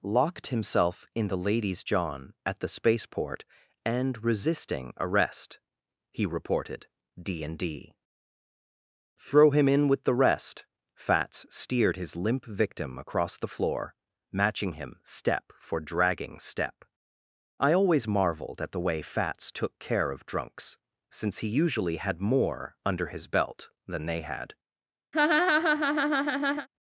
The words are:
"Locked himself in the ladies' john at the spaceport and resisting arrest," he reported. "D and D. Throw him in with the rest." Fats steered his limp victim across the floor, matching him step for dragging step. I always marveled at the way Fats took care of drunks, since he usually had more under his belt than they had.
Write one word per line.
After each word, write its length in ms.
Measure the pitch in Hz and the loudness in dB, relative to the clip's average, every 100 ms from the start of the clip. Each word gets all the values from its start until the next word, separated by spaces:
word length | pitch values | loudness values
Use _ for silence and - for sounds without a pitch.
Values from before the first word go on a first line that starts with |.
"Locked 440 | 98 113 156 - - | 2 2 2 -2 -4
himself 580 | 117 - 104 87 - - | -2 2 4 2 0 -8
in 140 | 117 104 | -4 0
the 100 | 92 | 0
ladies' 460 | 95 113 104 90 | 0 0 0 -4
john 500 | - 98 82 69 71 _ - | 0 0 0 -6 -12 _ -6
at 140 | 98 | -4
the 80 | 92 | -4
spaceport 760 | - 117 113 - - 73 - - - _ _ | 2 2 2 -2 -6 -4 -6 -12 -20 _ _
and 400 | 110 120 131 117 | -2 0 -2 -2
resisting 720 | 113 107 135 165 - 71 64 - | 0 0 0 -2 -4 -6 -6 -6
arrest," 640 | 90 101 87 - - - _ _ _ _ _ | 0 2 2 -2 -12 -14 _ _ _ _ _
he 160 | - 95 | -4 -2
reported. 600 | 80 - 87 69 65 - _ _ - | -2 0 -2 -2 -10 -12 _ _ -8
"D 220 | 87 85 | -6 -4
and 140 | 76 80 | -4 -4
D. 380 | 87 73 - _ _ _ _ _ _ _ _ _ _ _ _ _ | -4 -4 -14 _ _ _ _ _ _ _ _ _ _ _ _ _
Throw 320 | - 143 151 | 4 8 8
him 180 | 143 139 | 8 4
in 220 | 139 143 | 4 4
with 140 | 135 | 2
the 100 | - | 2
rest." 500 | 123 127 73 - - - _ _ | 4 4 4 -2 -8 -16 _ _
Fats 520 | _ - 85 - - - | _ 0 0 2 -4 -4
steered 480 | - - 123 101 85 | -6 -2 2 2 0
his 180 | 87 85 | -6 -2
limp 300 | 101 131 - | -2 -2 -6
victim 520 | 98 107 - 71 64 | -2 -2 -2 -8 -8
across 380 | - 95 85 - | -4 -2 -2 -4
the 100 | - | -8
floor, 460 | - 90 65 - _ _ _ _ | -2 0 0 -6 _ _ _ _
matching 420 | 98 104 - 98 | 0 0 0 -6
him 260 | 78 67 - | -6 -12 -12
step 480 | - - - 85 _ - | -8 -2 0 -2 _ -20
for 240 | - 82 | -6 -4
dragging 580 | 78 85 90 90 69 - | -2 0 2 0 -8 -6
step. 460 | - - 67 _ - _ _ _ _ _ _ _ | -6 -2 -4 _ -20 _ _ _ _ _ _ _
I 160 | 139 | 2
always 340 | 180 196 151 110 | 4 4 4 4
marveled 540 | 101 92 76 67 69 | 2 2 0 -8 -6
at 100 | 78 | -4
the 80 | 90 | -2
way 220 | 87 80 | 0 -2
Fats 500 | - - 87 - - | -4 -2 -2 -4 -8
took 260 | - - _ | -4 -6 _
care 320 | - 113 73 | -2 0 0
of 140 | 67 - | -4 -6
drunks, 520 | 80 60 - - - _ _ _ | -6 -6 -8 -10 -10 _ _ _
since 300 | - 107 - | -4 -4 -2
he 80 | 110 | -2
usually 500 | 117 165 117 90 82 | 0 2 0 -2 -2
had 240 | 98 87 | -2 -2
more 540 | 101 131 92 65 64 _ 98 | 2 2 2 -2 -10 _ -2
under 220 | 90 85 | -2 -2
his 200 | 80 76 | -4 0
belt 400 | 92 73 - - _ - | 0 0 -4 -18 _ -8
than 200 | 85 80 | -4 -2
they 160 | 82 | -4
had. 320 | 76 62 62 - _ _ _ _ _ 311 302 302 359 311 320 302 285 302 294 285 285 269 277 285 254 _ _ | -4 -8 -10 -16 _ _ _ _ _ 0 4 4 4 2 2 2 2 2 2 2 0 0 0 -2 -6 _ _